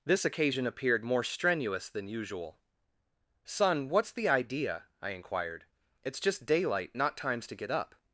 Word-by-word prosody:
This 185 +5 +4
occasion 140 -5 +2
appeared 120 -1 +2
more 125 +1 +2
strenuous 175 +2 +1
than 100 - -7
usual. 110 -1 -7 0.9
"Son, 170 -9 +2
what's 210 +5 +3
the 235 -4 -1
idea?" 135 +1 +1 0.2
I 100 - -4
inquired. 90 -2 -5 0.4
"It's 130 0 -5
just 195 +1 0
daylight 155 -5 +1
not 145 +4 +1
times 125 -5 -2
to - - -10
get - - -8
up." - - -2
135 Hz, 155 wpm, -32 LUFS, 120-175 Hz, 0.9 s, This